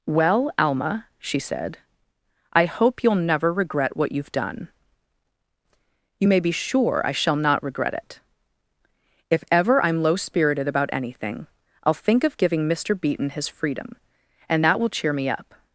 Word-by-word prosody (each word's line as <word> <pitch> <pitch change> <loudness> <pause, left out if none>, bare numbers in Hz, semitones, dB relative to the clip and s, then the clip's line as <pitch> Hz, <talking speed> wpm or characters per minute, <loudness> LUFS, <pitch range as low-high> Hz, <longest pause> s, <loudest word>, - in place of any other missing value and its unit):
"Well, 185 - +3
Alma," 155 +10 0
she - - -3
said, - - -6 0.8
"I 170 0 +6
hope 230 +10 +1
you'll 230 -2 +5
never 165 -3 +1
regret 155 -8 -1
what 150 -2 -1
you've 140 0 -6
done." - - -5 1.5
"You 200 - +3
may 190 -2 +6
be 170 -1 0
sure 260 +7 +1
I - - 0
shall 150 +2 +1
not 145 -1 +2
regret 140 -2 -4
it. - - -11 1.1
If 165 - +2
ever 235 +11 +5
I'm 165 -5 +1
low 160 +1 +3
spirited 150 -7 0
about 140 0 0
anything, 120 -4 -6 0.4
I'll 155 +1 +3
think 225 - +2
of 310 - 0
giving 165 -5 +1
Mister 165 +5 0
Beaton 150 -6 -2
his 145 +1 -4
freedom, 145 -4 -6 0.5
and 160 -1 +2
that 170 +8 +4
will 230 - +1
cheer 150 -2 -1
me 135 -1 -2
up." - - -6
160 Hz, 160 wpm, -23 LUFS, 145-195 Hz, 1.5 s, I